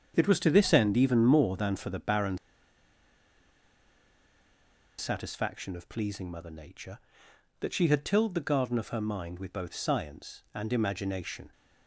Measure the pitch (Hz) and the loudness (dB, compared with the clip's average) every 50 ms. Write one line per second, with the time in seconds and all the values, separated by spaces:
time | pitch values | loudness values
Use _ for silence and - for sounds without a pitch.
0 | _ _ - - 151 202 190 - - 165 147 202 196 - - 135 110 104 98 117 | _ _ 0 2 4 4 2 4 4 6 6 6 6 6 6 6 6 6 4 4
1 | 131 131 127 117 113 123 143 156 123 92 95 - 107 101 98 - - 101 90 87 | 4 6 6 6 6 8 6 6 6 2 0 -2 0 -2 -2 -2 -4 -6 -6 -4
2 | _ - 107 104 101 98 95 87 _ _ _ _ _ _ _ _ _ _ _ _ | _ -2 0 0 0 -2 -4 -6 _ _ _ _ _ _ _ _ _ _ _ _
3 | _ _ _ _ _ _ _ _ _ _ _ _ _ _ _ _ _ _ _ _ | _ _ _ _ _ _ _ _ _ _ _ _ _ _ _ _ _ _ _ _
4 | _ _ _ _ _ _ _ _ _ _ _ _ _ _ _ _ _ _ _ - | _ _ _ _ _ _ _ _ _ _ _ _ _ _ _ _ _ _ _ -12
5 | - - 107 - - 95 - - 113 104 - - - - 90 87 - _ - 113 | -6 -6 -4 -4 -6 -10 -6 -6 -6 -6 -6 -10 -10 -8 -8 -10 -10 _ -6 -6
6 | 107 104 98 - 95 90 85 85 82 82 80 78 76 - - - - 95 98 - | -4 -4 -6 -6 -8 -8 -8 -10 -10 -12 -14 -14 -16 -16 -16 -16 -14 -14 -14 -16
7 | _ _ _ _ - - _ _ _ _ _ _ - - - - 180 147 147 143 | _ _ _ _ -20 -20 _ _ _ _ _ _ -8 -6 -2 0 2 2 2 0
8 | 143 - 202 208 226 214 175 175 - - 147 135 127 117 120 117 107 - - 110 | 0 0 0 2 0 0 -2 -4 -2 0 0 0 0 0 -2 -4 -4 -4 -6 -4
9 | 107 107 107 95 87 85 87 87 98 90 - 98 90 82 - - - - 143 113 | -4 -4 -4 -6 -6 -8 -8 -8 -10 -8 -6 -8 -8 -8 -8 -6 -2 -2 -2 -2
10 | 82 73 73 - - - - - _ _ _ 110 104 107 123 117 107 98 98 - | -2 -8 -12 -16 -16 -18 -18 -18 _ _ _ -8 -4 -2 0 0 0 0 -2 -4
11 | 101 98 98 95 90 - - - - - _ _ _ _ _ _ _ | -4 -4 -4 -4 -6 -8 -12 -12 -14 -18 _ _ _ _ _ _ _